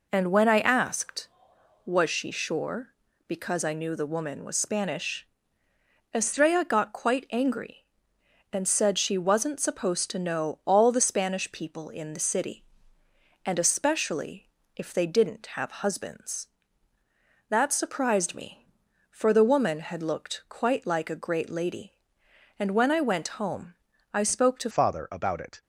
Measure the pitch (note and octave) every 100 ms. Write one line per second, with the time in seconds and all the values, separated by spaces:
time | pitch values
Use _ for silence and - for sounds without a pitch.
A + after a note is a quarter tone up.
0 | _ G3 F3+ G3+ A3 G#3+ G3 F#3+ - -
1 | - - - _ _ _ _ _ - F3+
2 | E3 - - - - D#3+ D3 A3+ C4 _
3 | _ _ _ E3+ - F3 D#3+ D#3+ D#3+ D#3
4 | D3 D#3+ D#3 C3+ - - - G#3+ F#3+ D3+
5 | - - _ _ _ _ _ _ _ _
6 | _ A3+ G#3+ - D4 F4 E4+ G#3+ - -
7 | B3+ C4 - A#3 C4+ - - - _ _
8 | _ _ _ _ _ G3 F#3+ - G#3 F#3
9 | - F#3+ F3+ G#3+ D4 C#4 - D4 F#3+ F3
10 | - F#3+ F3 E3 D#3 - - G3 A#3 B3
11 | - G3+ F#3+ F#3+ - - D#3+ D#3+ D#3 -
12 | D#3 D#3 - F#3+ - A3 _ _ - _
13 | _ _ _ _ - F3 E3+ - C#4+ D#4+
14 | - D#3+ D#3 F3+ _ _ _ - F3+ -
15 | E3+ A3 F#3 - - - B2+ - G3+ -
16 | F#2+ - - - - _ _ _ _ _
17 | _ _ _ _ _ G#3+ C#4+ - D#4 -
18 | B3+ G3+ F3 - - - _ _ _ _
19 | _ - A3 A3 A3 C#4 G#3 D3+ E3 E3+
20 | D#3+ D3+ - - _ - A#3+ C4 - E3
21 | D#3+ D#3+ - E3 - E3 F3 - G3+ _
22 | _ _ _ _ _ _ G3+ G3+ B3+ D#4+
23 | C4 F3+ - - G3+ D3 F3 _ _ _
24 | _ G#3 G#3 - B3+ B3+ A3+ - A#2+ E2
25 | - F2+ G2 F2 - -